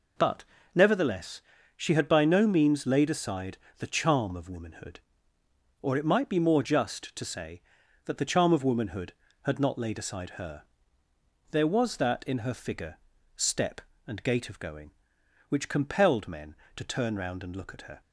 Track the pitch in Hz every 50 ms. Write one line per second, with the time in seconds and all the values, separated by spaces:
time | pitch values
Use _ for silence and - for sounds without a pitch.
0 | _ _ _ _ 170 127 - - - _ _ _ _ _ _ 170 190 208 220 185
1 | 170 127 95 90 - - - - _ _ _ _ _ _ _ - - - 156 156
2 | 147 - 165 156 151 156 175 190 220 220 196 160 151 147 147 139 - 123 131 143
3 | 151 147 156 143 - 117 98 95 92 95 92 _ _ - _ _ - - - -
4 | - 165 151 131 113 95 90 87 82 92 90 85 82 85 - - - 87 - -
5 | _ _ _ _ _ _ _ _ _ _ _ _ _ _ _ _ - 139 127 143
6 | 151 156 175 233 277 - 202 175 165 165 160 147 127 - 147 139 113 - - -
7 | - - _ - 123 - - 95 85 80 85 - _ _ _ _ _ _ _ _
8 | _ - 147 - 143 - - 180 175 170 170 147 131 135 120 117 113 92 - 101
9 | 87 - _ _ _ _ _ _ _ - 131 - 139 131 - - 117 110 104 98
10 | 92 - 104 95 90 90 - - 95 82 76 73 _ _ _ _ _ _ _ _
11 | _ _ _ _ _ _ _ _ _ _ - 151 156 156 185 233 247 226 - -
12 | 139 120 123 - - - 131 123 107 127 117 - - - 87 - 87 80 - _
13 | _ _ _ _ _ _ _ - - - - - 117 - - - - _ _ _
14 | _ - 113 95 _ 131 123 123 - - 104 - - 82 76 76 76 73 _ _
15 | _ _ _ _ _ _ _ _ _ _ 147 139 - - - 151 139 143 - -
16 | 202 185 135 107 - - 85 76 76 76 76 _ - _ _ - - - - -
17 | 123 113 110 98 92 90 90 92 92 90 90 95 90 - - - - - 73 -
18 | _ _